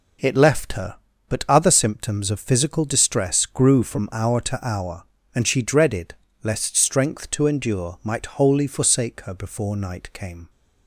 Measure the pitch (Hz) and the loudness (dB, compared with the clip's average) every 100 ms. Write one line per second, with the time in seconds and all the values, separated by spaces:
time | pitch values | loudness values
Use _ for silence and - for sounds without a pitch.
0 | _ _ 135 120 147 - - - 95 - | _ _ 0 6 6 4 -6 -8 -8 -12
1 | _ _ _ - - 143 180 - 113 107 | _ _ _ -6 4 4 6 4 2 -2
2 | - 104 98 107 - 127 147 - 143 135 | -6 -4 -4 -6 0 0 2 -2 -2 0
3 | - 120 92 - - - 131 135 104 - | 0 0 -2 -2 -4 4 6 6 2 -4
4 | 104 113 117 120 - 127 123 104 90 82 | -6 -2 0 0 -2 -6 -4 -6 -6 -10
5 | _ _ _ 127 110 139 110 139 160 101 | _ _ _ -4 0 -2 2 2 4 0
6 | 82 - _ _ 110 101 - - - 135 | -8 -18 _ _ -6 -4 -2 0 0 0
7 | 143 - - - 147 147 120 98 85 85 | 0 -4 -10 0 0 0 -2 -2 -4 -8
8 | 107 117 - - 139 143 143 - 131 - | -6 -6 -6 2 4 4 0 -2 0 0
9 | 117 - - 90 98 - 101 104 95 90 | -2 -8 -14 -12 -12 -6 -4 -4 -6 -8
10 | - - 95 85 82 _ _ _ | -14 -14 -14 -14 -20 _ _ _